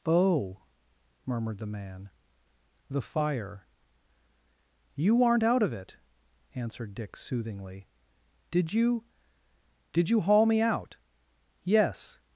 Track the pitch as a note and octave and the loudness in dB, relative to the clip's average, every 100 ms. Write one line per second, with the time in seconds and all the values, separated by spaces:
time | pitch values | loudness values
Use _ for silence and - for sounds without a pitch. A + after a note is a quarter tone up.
0 | - E3+ F#3+ E3 F#2+ F#2+ _ _ _ _ | 4 4 4 2 0 -8 _ _ _ _
1 | _ _ - A#2+ A2 G#2 G#2+ G#2 G2 F#2+ | _ _ -4 -2 -2 -4 -6 -6 -8 -12
2 | G2 _ _ _ _ _ _ _ _ C#3 | -14 _ _ _ _ _ _ _ _ -6
3 | - D3+ D3+ C3+ F#2+ G2 _ _ _ _ | -4 -2 -2 -2 -6 -12 _ _ _ _
4 | _ _ _ _ _ _ _ _ _ - | _ _ _ _ _ _ _ _ _ -2
5 | F3 A#3+ A#3+ A#3 A3 B3 F#3+ A2 F#2+ - | 2 4 4 4 2 2 0 -2 -10 -20
6 | _ _ _ _ _ B2+ A#2 - A2 G2+ | _ _ _ _ _ -8 -8 -6 -10 -8
7 | G#2 - - B2 A2+ G2+ F#2+ F#2+ - _ | -10 -12 -6 -6 -4 -8 -10 -12 -18 _
8 | _ _ _ _ _ F3 E3 G#3 A#3 A#3+ | _ _ _ _ _ -2 0 0 2 0
9 | _ _ _ _ _ _ _ _ _ E3 | _ _ _ _ _ _ _ _ _ -2
10 | E3+ A3+ E3+ G#3 A3+ A3 A3+ C#3+ - - | 2 0 4 4 6 2 0 -2 -8 -20
11 | _ _ _ _ _ _ - G#3+ D#3 - | _ _ _ _ _ _ 2 4 2 -2
12 | - - _ | -14 -18 _